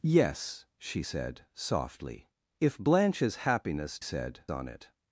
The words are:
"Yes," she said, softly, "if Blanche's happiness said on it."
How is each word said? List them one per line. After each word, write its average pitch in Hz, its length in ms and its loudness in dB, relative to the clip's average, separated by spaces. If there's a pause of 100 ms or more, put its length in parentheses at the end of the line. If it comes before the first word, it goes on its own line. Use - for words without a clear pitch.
"Yes," 156 600 2 (140)
she - 240 -6
said, 62 400 -6 (120)
softly, - 760 -4 (320)
"if 151 160 2
Blanche's 170 680 2
happiness 82 560 -2
said 64 500 -6
on 65 180 -4
it." - 220 -16 (220)